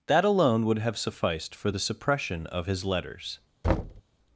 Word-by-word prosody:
That 175 +4 +6
alone 170 - +5
would 110 0 +2
have 115 -1 -2
sufficed 80 -8 -2
for 105 - -3
the 100 -1 -1
suppression 115 - -1
of 90 0 -5
his 95 -1 -2
letters. 90 -4 -4
105 Hz, 150 wpm, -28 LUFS, 90-115 Hz, -, That